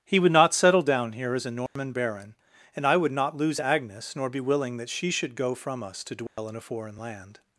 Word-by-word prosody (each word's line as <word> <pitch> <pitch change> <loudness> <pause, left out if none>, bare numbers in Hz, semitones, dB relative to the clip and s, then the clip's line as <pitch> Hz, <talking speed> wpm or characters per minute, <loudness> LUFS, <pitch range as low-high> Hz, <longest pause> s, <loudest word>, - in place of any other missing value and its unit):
He 195 - +3
would 180 -1 +5
not 160 +1 +8
settle 180 0 +7
down 130 -7 0
here 125 +2 -4
as 130 - -3
a 125 - -6
Norman 130 +3 -7
baron, 110 -4 -5 0.4
and 145 -1 -1
I 140 - +6
would 155 -5 +1
not 140 +2 -2
lose 150 0 -1
Agnes 115 -7 -2
nor 135 -2 -4
be 135 +2 -6
willing 135 -2 -1
that 120 0 -10
she 180 0 -3
should 125 -7 -2
go 125 -2 -2
from 130 -1 -8
us 95 -1 -10
to - - -9
dwell 115 -2 -10
in 110 - -11
a 115 - -11
foreign 110 -2 -11
land. 105 -3 -13
125 Hz, 245 wpm, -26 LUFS, 115-145 Hz, 0.4 s, not